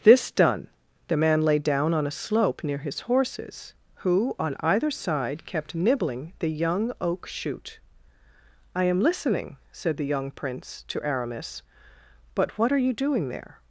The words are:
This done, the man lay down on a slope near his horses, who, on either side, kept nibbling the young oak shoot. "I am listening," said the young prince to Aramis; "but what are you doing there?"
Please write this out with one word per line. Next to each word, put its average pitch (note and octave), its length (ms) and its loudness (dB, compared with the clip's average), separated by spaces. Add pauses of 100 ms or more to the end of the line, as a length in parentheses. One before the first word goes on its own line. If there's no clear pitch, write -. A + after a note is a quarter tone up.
This A#3+ 280 8
done, A#2 360 2 (420)
the D3+ 80 2
man D#3 260 4
lay D3+ 160 4
down D3 340 0
on D3+ 140 0
a D3 40 -4
slope G#3+ 520 0
near C#3+ 160 -2
his C#3 220 -8
horses, - 720 -4 (240)
who, G3 420 0
on D#3 220 -2
either G#3 280 0
side, D3 560 -4
kept - 300 -6
nibbling E3 640 0
the D#3+ 100 -2
young E3 500 -2
oak F3 280 -4
shoot. - 520 -8 (960)
"I F#3 120 2
am F3+ 160 2
listening," G#3+ 560 0 (140)
said D#3 260 -4
the D3 80 -2
young C3+ 260 -2
prince - 560 -8
to - 160 -8
Aramis; B2 580 -4 (720)
"but - 240 0
what A#3 140 2
are C#4 80 2
you B3+ 140 0
doing B3 360 -2
there?" - 280 -10 (120)